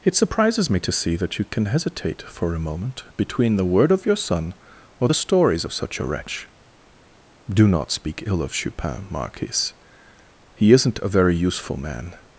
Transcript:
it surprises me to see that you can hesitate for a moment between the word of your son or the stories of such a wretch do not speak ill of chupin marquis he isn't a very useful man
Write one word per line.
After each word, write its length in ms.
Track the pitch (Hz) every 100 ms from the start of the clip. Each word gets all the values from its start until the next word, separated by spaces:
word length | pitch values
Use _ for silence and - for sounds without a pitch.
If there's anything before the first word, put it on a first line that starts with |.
it 120 | 190
surprises 540 | - - - 220 233 160
me 100 | 92
to 120 | -
see 240 | - 85 85
that 200 | 90 -
you 80 |
can 200 | 101 -
hesitate 580 | 104 143 - - 82 -
for 300 | - - 87
a 40 | 82
moment 440 | 80 80 120 131 - -
between 380 | 101 - 117
the 100 | 104
word 260 | 92 92 151
of 140 | 190
your 100 | -
son 400 | 208 - 85 82 - - - - -
or 80 | 123
the 80 |
stories 520 | 160 - 185 151 82
of 100 | 76
such 260 | - - -
a 60 |
wretch 440 | 64 73 - - - - - _ _ _ _ - _ _ -
do 180 | 101 107
not 240 | 85 65
speak 320 | - 78 - 104
ill 160 | 90
of 100 | 69
chupin 540 | - - - 80 60 95
marquis 640 | 80 57 - - - - - _ - - - - _ -
he 200 | - 104
isn't 260 | 127 131 -
a 100 | 101
very 260 | 95 90
useful 420 | 85 90 - - 69
man 400 | 73 60 87 - -